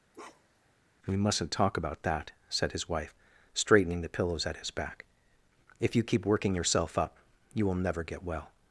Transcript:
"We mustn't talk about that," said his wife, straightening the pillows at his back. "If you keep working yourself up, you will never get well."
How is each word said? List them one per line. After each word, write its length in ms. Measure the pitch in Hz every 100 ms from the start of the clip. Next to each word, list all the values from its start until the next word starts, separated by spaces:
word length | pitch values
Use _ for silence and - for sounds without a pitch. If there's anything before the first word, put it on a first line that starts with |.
| _ - - - _ _ _ _ _ _ -
"We 80 | 98
mustn't 360 | 104 - 82
talk 260 | - 98 -
about 260 | 78 78
that," 280 | 90 78 - - _
said 220 | - -
his 160 | 101 -
wife, 280 | 80 78 - - - _
straightening 480 | - - 107 85 87
the 80 | 82
pillows 360 | - 90 80 -
at 120 | -
his 140 | -
back. 340 | - 78 - - _ _ _ _ _ - -
"If 160 | 113 120
you 80 |
keep 220 | 110 113 95
working 280 | 104 101 92
yourself 420 | 85 - 82 -
up, 200 | 85 - _ _ _
you 120 | 110 101
will 100 | 92
never 280 | 92 82
get 200 | 80 78
well." 280 | 90 80 - _ _